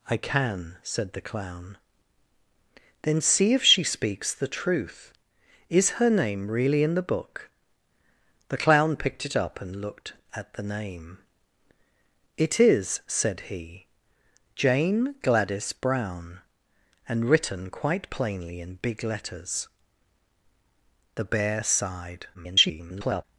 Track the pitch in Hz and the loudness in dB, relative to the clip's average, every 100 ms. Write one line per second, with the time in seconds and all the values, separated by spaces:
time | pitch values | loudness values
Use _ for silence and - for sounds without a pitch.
0 | - 113 - 139 127 95 82 90 - - | -2 -4 0 0 2 -2 -8 -12 -6 -4
1 | 98 95 - 110 92 90 92 98 _ _ | -4 -8 -8 -8 -6 -10 -14 -18 _ _
2 | _ _ _ _ _ _ _ - _ _ | _ _ _ _ _ _ _ -20 _ _
3 | - 156 - - 202 262 - - 151 - | 0 2 2 4 4 6 6 4 4 -2
4 | 110 98 - - 135 - - 170 87 - | -4 -2 -6 -4 -6 -2 0 0 -2 -12
5 | - _ _ _ _ _ _ 170 196 - | -20 _ _ _ _ _ _ 2 2 2
6 | 240 214 117 98 101 117 131 147 151 175 | 4 4 2 -2 -2 0 2 4 2 0
7 | 180 95 - - - _ _ _ _ _ | 0 -2 -2 -16 -18 _ _ _ _ _
8 | _ _ _ _ _ 135 - 151 156 151 | _ _ _ _ _ 2 6 6 6 0
9 | 135 - 143 127 87 - 92 98 104 - | -4 -4 -2 0 -2 -6 -10 -8 -8 -10
10 | - - _ - 101 - 101 104 104 87 | -18 -18 _ -14 -12 -8 -6 -4 -6 -10
11 | 82 92 _ _ _ _ _ _ _ _ | -14 -18 _ _ _ _ _ _ _ _
12 | _ _ _ - 156 - 233 123 95 - | _ _ _ -2 0 6 6 6 0 -8
13 | - - 110 92 - 92 82 87 _ _ | -4 -2 -2 -2 -8 -10 -10 -16 _ _
14 | _ _ _ _ _ - 135 131 170 214 | _ _ _ _ _ 0 2 4 2 2
15 | 262 277 135 113 98 101 - - 127 131 | 0 0 2 2 2 -4 -6 -4 -2 0
16 | 104 87 85 87 _ _ _ _ _ _ | -2 -8 -12 -16 _ _ _ _ _ _
17 | - 117 117 156 - 92 92 - 147 185 | -4 -2 4 4 4 -6 -8 -6 -4 -4
18 | - - 117 95 85 87 87 90 123 110 | -6 -4 -4 -4 -8 -10 -10 -6 -6 -4
19 | 113 104 - 87 80 - - _ _ _ | -6 -6 -8 -12 -8 -8 -8 _ _ _
20 | _ _ _ _ _ _ _ _ _ _ | _ _ _ _ _ _ _ _ _ _
21 | _ - 104 110 104 107 104 - 95 90 | _ -8 -2 0 0 0 0 -2 -2 -8
22 | 87 87 - - 87 92 - 80 85 95 | -12 -14 -16 -14 0 4 4 2 -10 -4
23 | 127 98 - | -2 -2 -4